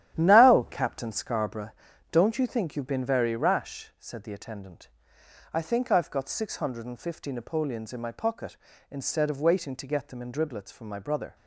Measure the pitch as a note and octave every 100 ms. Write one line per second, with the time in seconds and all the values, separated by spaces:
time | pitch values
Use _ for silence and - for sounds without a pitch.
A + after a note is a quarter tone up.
0 | _ E3 E3 G#3+ B3+ F3 - - B2+ -
1 | A#2 - - A#2 G#2+ A2 G#2 _ - _
2 | _ E3 G#3 A3+ B3+ A#3+ E3+ D3+ B2+ C3
3 | B2+ C3 A#2 A2+ D#3 F3+ - - - _
4 | - A#2 A2 G2+ - G#2+ F#2+ E2 - _
5 | _ _ - - - E3 D#3+ A#3 B3 F#3+
6 | - C#3 - - G#3+ - D3 A#2 A#2 B2
7 | - - C#3+ B2 A#2 D#3+ D3 A#2 A2 B2
8 | A#2 - A3+ A3 F2+ - _ - _ C#3+
9 | - - D3+ C#3 D#3+ F#3 - C3 C3 C#3+
10 | - B2 B2 B2+ D#3 A#2 - - A2 G2+
11 | G#2 D3 G2+ _